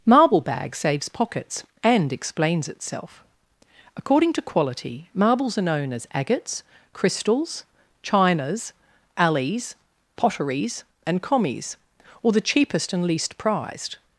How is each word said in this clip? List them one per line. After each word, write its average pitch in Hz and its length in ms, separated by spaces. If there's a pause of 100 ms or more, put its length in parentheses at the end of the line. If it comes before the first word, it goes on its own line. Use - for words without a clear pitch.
Marble 262 360
Bag - 340
saves 147 340
pockets - 540 (200)
and 220 280
explains 160 560
itself. - 560 (720)
According 311 380
to - 80
quality, 139 720
marbles 233 460
are 185 80
known 147 260
as 117 180
"agates," - 520 (280)
"crystals," - 760 (360)
"chinas," 180 720 (420)
"alleys," 165 600 (400)
"potteries," 156 680 (200)
and 180 160
"commies," 170 560 (460)
or 233 80
the 214 100
cheapest - 520
and 175 120
least 165 320
prized. - 600 (220)